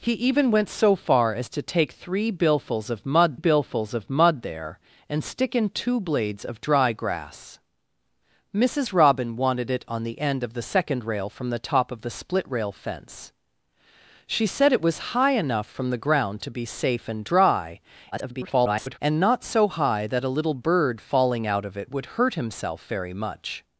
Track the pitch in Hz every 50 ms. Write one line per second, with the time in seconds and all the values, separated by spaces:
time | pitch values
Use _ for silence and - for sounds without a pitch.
0 | - 233 233 - 233 254 247 285 277 247 214 214 208 - - - 226 208 202 -
1 | - - 143 123 117 113 104 107 127 - - 147 135 - - 175 156 - - _
2 | - 175 180 202 214 226 196 165 175 156 151 143 - - 123 110 107 - 120 104
3 | _ 135 143 165 175 165 135 - - 170 151 151 143 - - 117 110 104 - 113
4 | - - 135 147 165 170 160 123 110 95 80 80 80 78 85 _ _ _ _ _
5 | _ _ - 156 147 - - - 262 254 - 240 220 202 _ - - 240 247 240
6 | 190 165 151 127 110 104 104 101 - - 117 - - 147 147 139 131 120 113 -
7 | 117 104 90 82 76 76 - - - - - _ _ _ _ _ _ _ _ _
8 | _ _ _ _ _ _ _ _ _ _ - 202 240 254 - 294 262 - 190 180
9 | 156 143 131 120 123 117 113 117 131 131 127 123 120 113 127 127 - - 117 113
10 | 113 117 117 - 151 143 139 131 123 117 117 123 117 - - 190 170 - 139 127
11 | 107 113 110 101 98 104 - - 127 123 120 117 - - 143 135 123 - 127 110
12 | 107 120 - - - - 180 190 - - 131 117 107 101 98 - - - 90 69
13 | - - - - - - _ _ _ _ _ _ _ _ _ _ _ _ _ _
14 | _ _ - - _ - - - 226 202 - - 277 285 269 - - 165 160 -
15 | - - - 240 262 277 277 233 165 135 120 107 107 - - - 127 127 127 117
16 | - 143 156 143 117 98 101 104 - - 117 123 120 - - - - 135 123 117
17 | - - 110 107 107 - 170 185 196 175 127 98 85 82 85 - _ _ - -
18 | - - - - - 127 120 131 127 - - 127 123 123 104 107 - 127 - -
19 | - 147 151 156 185 214 247 - - - - 233 214 196 - 165 151 131 110 104
20 | 107 110 127 123 127 131 131 147 156 160 147 127 117 165 175 180 156 131 117 107
21 | - - - 131 131 127 123 117 113 107 101 101 101 101 95 101 98 - 139 135
22 | 127 - - - 247 254 - 170 127 113 - - - 90 82 - - - 113 98
23 | 92 90 92 98 107 104 82 - - - - - _ _ _